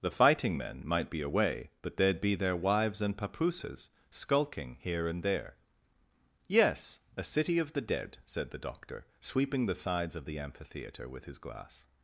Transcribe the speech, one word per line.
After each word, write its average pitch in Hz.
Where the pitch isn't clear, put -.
The 90
fighting 123
men 65
might 85
be 78
away, 73
but -
there'd 95
be 101
their 92
wives 101
and 101
papooses -
skulking 139
here 85
and 85
there." 92
"Yes; 175
a -
city 170
of 151
the 139
dead," 67
said -
the -
doctor, -
sweeping 135
the 95
sides 87
of 76
the 76
amphitheatre 69
with 64
his 71
glass. -